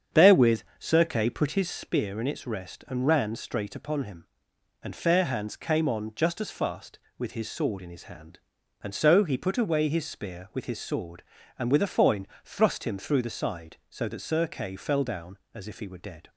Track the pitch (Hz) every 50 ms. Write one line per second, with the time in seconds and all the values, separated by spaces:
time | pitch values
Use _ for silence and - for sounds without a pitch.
0 | _ _ _ 156 175 202 196 147 123 117 113 110 - - _ _ - - - 165
1 | 165 - - 120 107 120 - - 156 139 - 196 190 - - - - _ - 151
2 | 110 98 98 107 117 139 - - - 127 110 95 92 - - - - - 131 123
3 | 127 143 160 143 110 104 113 117 - - - 117 104 104 - 135 - - 156 147
4 | 123 104 90 85 - _ _ _ _ _ _ _ _ _ _ _ - 107 - -
5 | - 170 170 185 180 135 131 107 104 107 - _ - - 156 156 160 143 117 107
6 | 107 110 107 - 160 170 - - 143 - - - 160 98 85 90 - - - _
7 | _ _ _ _ 127 107 - 117 110 - - - 160 127 101 92 92 87 87 82
8 | - - - 78 80 80 82 _ _ _ _ _ _ _ _ _ - 101 101 -
9 | - 151 170 196 202 151 135 123 - 185 - 247 226 165 165 151 156 147 147 165
10 | - - - _ 104 92 90 87 92 - _ 135 - - 117 - - - 156 120
11 | 90 85 85 - _ _ _ - - - _ - 123 120 131 151 202 185 - -
12 | 202 139 107 98 98 - - - _ - - - 214 190 - - - 127 101 98
13 | - - 147 131 113 117 - - 151 120 92 85 82 82 - _ _ _ - -
14 | 120 107 107 92 - - 160 160 170 - - - 117 95 95 92 - - 143 139
15 | 135 - 104 85 82 87 98 _ _ _ _ 113 92 107 104 - 107 95 92 87
16 | - 101 85 78 - - _